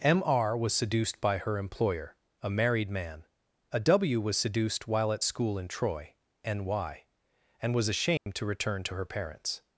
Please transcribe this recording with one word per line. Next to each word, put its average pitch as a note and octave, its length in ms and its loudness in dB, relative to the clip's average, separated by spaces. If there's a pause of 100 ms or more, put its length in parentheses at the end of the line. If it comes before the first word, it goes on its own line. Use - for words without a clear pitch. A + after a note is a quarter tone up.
M E3+ 240 4
R A#2+ 320 2
was A#2 160 0
seduced A2+ 480 0
by G2+ 160 2
her G#2 220 -2
employer, F#2+ 560 -2 (260)
a G#2+ 80 -4
married A2 400 0
man. E2 360 -6 (460)
A A#2+ 80 0
W D#3 400 4
was G#2 160 0
seduced A2 520 0
while A2 260 2
at G#2+ 100 -2
school G#2+ 380 -2
in F2+ 80 -6
Troy, E2 480 -4 (300)
N G#2 180 -2
Y, F#2 400 -4 (580)
and A#2+ 140 0
was A2+ 140 4
ashamed G#2+ 480 0
to - 80 -4
return G2+ 400 -2
to F#2 100 -6
her F#2 100 -2
parents. - 560 -6 (160)